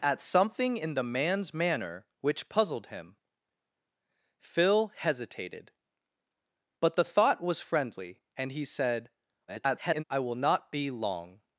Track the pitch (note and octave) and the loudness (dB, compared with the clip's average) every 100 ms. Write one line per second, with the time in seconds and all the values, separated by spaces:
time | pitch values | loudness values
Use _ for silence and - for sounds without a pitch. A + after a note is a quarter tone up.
0 | C#3+ C3 - F#3 G#3+ - B3+ A#3 D#3+ C#3 | 0 0 4 4 4 2 -2 0 -2 -2
1 | B2 B2 D#3 G3 F3+ D#3 F3 C#3 F2+ F2 | -2 0 0 -2 -4 -2 0 0 -4 -10
2 | _ _ C#3 D3+ - - G3+ B2+ - E2+ | _ _ -2 -2 0 2 2 -2 -8 -12
3 | E2+ G2 _ _ _ _ _ _ _ _ | -12 _ _ _ _ _ _ _ _ _
4 | _ _ _ _ - - F3+ G#3+ G#3+ - | _ _ _ _ -6 2 4 4 2 -2
5 | E3+ B2 A#2 - F2+ F2+ - _ _ _ | -2 -2 -6 -8 -10 -10 -16 _ _ _
6 | _ _ _ _ _ _ _ _ - - | _ _ _ _ _ _ _ _ 2 2
7 | E3 - A#3 - F3 E3+ - D#3+ B2+ - | 2 4 4 2 -2 -4 0 -2 -2 -8
8 | F2+ F#2 _ - C3 C#3 C#3 - B2+ A#2 | -14 -14 _ -8 -8 -6 -6 -2 0 0
9 | A#2 _ _ _ - G#2+ C#3 B2 - D#3 | -6 _ _ _ -14 -4 -2 -2 -2 -2
10 | D#3 C#3 B2 A#2+ C#3+ F3+ _ D3 C#3+ A#2+ | -2 -2 -2 0 2 0 _ -4 -4 -2
11 | G#2+ F2+ F2 G2 _ | -2 -4 -8 -20 _